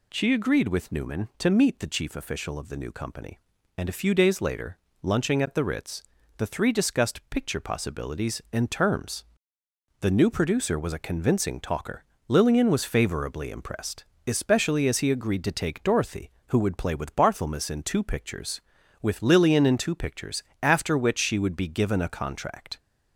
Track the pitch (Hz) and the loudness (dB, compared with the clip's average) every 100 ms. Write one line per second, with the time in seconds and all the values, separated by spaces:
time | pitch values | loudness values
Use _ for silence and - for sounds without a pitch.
0 | _ - 220 254 226 294 117 87 - 78 | _ -2 0 2 2 2 4 0 -2 -6
1 | 64 76 113 _ 175 202 269 - 78 - | -4 -4 -6 _ 2 6 4 2 -6 -4
2 | 76 78 - 76 - 73 69 69 62 - | -6 -8 -8 -6 -6 -8 -8 -8 -8 -8
3 | - - - - _ _ _ - 90 - | -10 -10 -14 -16 _ _ _ -6 -6 -2
4 | 190 185 185 190 85 60 58 - _ _ | 0 4 4 2 -4 -4 -8 -12 _ _
5 | 87 107 127 139 135 - 113 57 - - | 0 0 2 0 0 -2 -2 -4 -8 -16
6 | _ _ _ - 107 - 233 220 - - | _ _ _ -6 -6 0 2 2 0 0
7 | 117 - _ 277 - - - - - 71 | 0 -2 _ -6 -4 -8 -6 -6 -6 -8
8 | 62 80 113 - _ 117 120 - 190 160 | -8 -4 -4 -4 _ -2 -2 2 0 0
9 | - - _ _ _ _ _ _ _ _ | -4 -14 _ _ _ _ _ _ _ _
10 | 101 98 208 - 165 233 - 78 82 78 | 2 4 4 2 0 0 -2 -4 -4 -8
11 | - 85 95 196 - 62 - 78 - - | -6 -2 0 0 -2 -6 -6 -6 -6 -14
12 | _ _ - 143 240 240 240 143 - 120 | _ _ 2 4 6 4 4 2 2 2
13 | 113 82 69 76 67 53 - - - - | 2 0 -4 -6 -10 -10 -10 -10 -10 -14
14 | _ _ - 117 - 220 - 151 139 123 | _ _ -4 -4 2 2 2 2 2 2
15 | 139 131 113 98 101 - 87 - - 226 | 2 0 0 -2 -2 -2 -4 -2 0 2
16 | - - - _ _ 123 104 90 90 76 | 0 -8 -14 _ _ 2 2 0 -2 -2
17 | 73 - 185 - 78 76 - 76 - 202 | -2 2 2 2 -4 -4 -6 -6 -2 -2
18 | 208 73 - - - - _ _ _ _ | -2 -6 -6 -12 -10 -12 _ _ _ _
19 | 110 - - 185 170 156 139 127 - 170 | -2 0 4 6 6 6 4 2 -2 -4
20 | - - - - _ _ 139 160 - 151 | -6 -8 -10 -12 _ _ 0 2 2 2
21 | 120 - - 104 98 82 90 80 104 101 | 2 0 -2 0 0 0 -4 0 0 0
22 | 85 - 69 - - - - - _ _ | -2 -4 -8 -6 -10 -12 -16 -18 _ _
23 | _ | _